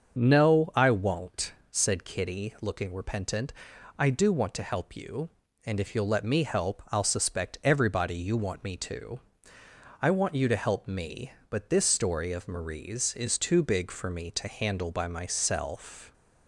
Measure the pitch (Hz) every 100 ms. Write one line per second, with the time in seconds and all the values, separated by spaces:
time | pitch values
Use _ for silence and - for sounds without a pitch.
0 | _ 127 120 143 156 160 160 - 131 107
1 | 98 87 92 - - - _ - - 95
2 | - - 92 92 104 - 104 - 98 92
3 | - 104 95 107 135 - - - - -
4 | 139 127 208 165 101 - 95 92 - -
5 | - 117 165 _ _ _ - 107 98 113
6 | 101 104 104 151 156 104 87 - - 110
7 | - 104 - 95 90 - 135 147 113 95
8 | 87 87 87 117 101 - 98 90 - -
9 | - - _ _ - - - - - -
10 | 143 190 190 139 131 107 - 98 - 95
11 | 80 - - - _ 107 - 185 - -
12 | 101 82 87 87 - 85 80 76 - 117
13 | - - 120 - - 175 147 95 90 -
14 | 92 87 87 - 101 - 110 95 87 87
15 | 87 85 90 - - 82 73 85 - -
16 | - _ _ _